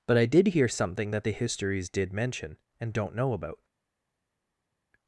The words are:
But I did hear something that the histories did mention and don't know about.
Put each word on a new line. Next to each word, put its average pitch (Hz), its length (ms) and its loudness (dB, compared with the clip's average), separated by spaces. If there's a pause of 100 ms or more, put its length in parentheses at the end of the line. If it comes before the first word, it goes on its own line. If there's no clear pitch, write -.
But 120 100 4
I 117 80 6
did 156 220 6
hear 160 200 4
something 104 460 -2
that 107 140 -2
the 107 80 0
histories 98 580 -4
did 95 240 -2
mention 107 440 -6 (220)
and 113 140 -6
don't 101 220 -4
know 127 180 0
about. 80 260 -8 (1500)